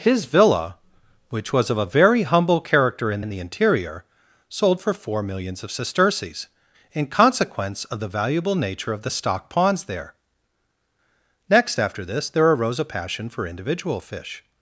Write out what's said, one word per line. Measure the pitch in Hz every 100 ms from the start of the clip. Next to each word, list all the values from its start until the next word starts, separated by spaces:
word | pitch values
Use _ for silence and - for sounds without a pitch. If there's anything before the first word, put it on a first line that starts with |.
His | 226 254
villa, | 147 170 214 92 82 - _ _ _ _ _
which | 113 -
was | 135 117
of | 107
a |
very | 95 135 190 240
humble | 156 170 175 165
character | - 151 127 - 113
in | 104
in | 107
the | 98
interior, | 87 - 220 135 85 80 _ _ _ _ _
sold | - 202 180
for | -
four | 127 - 107
millions | 101 95 92 92
of | 104
sesterces, | - - - 196 - 87 - - _ _ _ _
in | 156 135
consequence | - 240 247 - - 98 98
of | - 113
the | 104
valuable | 104 113 160 175 190
nature | 101 95 -
of | 107
the | -
stock | - 113 95 _
ponds | 170 190 190
there. | - 90 - _ _ _ _ _ _ _ _ _ _ _ _ _ _
Next | 214 233 -
after | 101 - 90
this, | 120 -
there | 160 160
arose | 143 113 123
a | 147
passion | 101 87 - 113
for | - 90
individual | 87 101 175 180 104
fish. | - 95 - - _ _